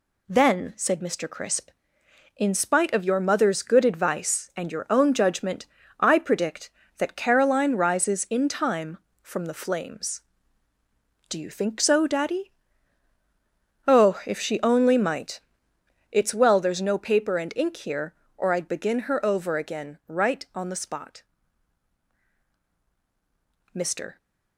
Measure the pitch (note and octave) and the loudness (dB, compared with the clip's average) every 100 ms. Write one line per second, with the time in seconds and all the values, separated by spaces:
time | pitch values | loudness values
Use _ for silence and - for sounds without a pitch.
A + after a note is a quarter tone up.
0 | _ _ - F#3 C4+ F3+ F3 - - F3 | _ _ -2 4 4 2 -6 -6 -4 -2
1 | F3 - D#3+ - - - _ _ _ _ | -4 -8 -10 -10 -6 -6 _ _ _ _
2 | _ _ _ _ G3+ F#3+ - D4 E4+ A3 | _ _ _ _ -2 0 2 2 2 0
3 | F3+ F#3+ F#3+ G3+ G#3 F#3 - A#3+ B3 E3 | 0 0 2 4 4 2 4 4 4 0
4 | E3+ D3+ - - - - F3 D#3 - A#3 | -2 -2 -4 -6 -6 -10 -8 -8 0 2
5 | C#4+ B3+ F#3+ F3 F#3 - - _ _ - | 2 4 2 0 -6 -8 -14 _ _ 0
6 | A3 D#4+ D#4+ G#3+ E3 - - _ _ - | 2 2 2 -2 -2 -6 -20 _ _ -6
7 | - - B3 B3 C4+ C4+ C#4+ A#3 F3 F3+ | -6 -4 0 2 4 2 0 2 0 0
8 | G#3 G3 - A3+ C#4 - D4 E3 D#3+ F3 | -2 -4 -2 -2 -2 -2 -2 -2 -6 -14
9 | _ _ - F#3+ E3+ D#3 - F3 - - | _ _ -10 -8 -6 -8 -6 -6 -6 -10
10 | - - _ _ _ _ _ _ _ _ | -10 -10 _ _ _ _ _ _ _ _
11 | _ _ _ D#3+ D3+ - G3+ A3 - D4+ | _ _ _ -12 -12 -4 -4 0 2 4
12 | D#4 C#4 D4 F4+ G4 _ _ _ _ _ | 4 0 -2 -4 -8 _ _ _ _ _
13 | _ _ _ _ _ _ _ _ - B3+ | _ _ _ _ _ _ _ _ 6 8
14 | G#3 F3+ - G3+ - G#3 A#3 A#3+ B3 B3+ | 8 4 -8 -6 -4 0 2 4 4 4
15 | F#3 D3+ - - _ _ _ _ _ _ | 0 -4 -8 -16 _ _ _ _ _ _
16 | _ G#3 G#3 G#3+ B3 G3+ F3+ F3+ G3 G3 | _ -2 0 2 4 4 2 -2 -2 -2
17 | G#3+ G#3+ G#3+ F3+ E3 - E4 E4 F3+ D3 | 0 0 0 -4 -4 -4 -4 -6 -8 -8
18 | D#3 _ _ _ F#3+ F3+ E3+ E3+ G#3 A#3+ | -8 _ _ _ 0 0 -2 -4 -2 -4
19 | B3 C4+ G#3+ G3 F3 D#3 D#3 D#3 D3 D3 | -2 -2 0 -2 -2 -4 -4 -10 -12 -16
20 | - D#3+ G#3 C4+ - F#3 F#3 F#3 - D3+ | -10 -2 0 -2 -10 -10 -8 -8 -10 -12
21 | - - _ _ _ _ _ _ _ _ | -12 -20 _ _ _ _ _ _ _ _
22 | _ _ _ _ _ _ _ _ _ _ | _ _ _ _ _ _ _ _ _ _
23 | _ _ _ _ _ _ _ F3+ E3+ - | _ _ _ _ _ _ _ -6 -6 -6
24 | - - _ _ _ | -10 -16 _ _ _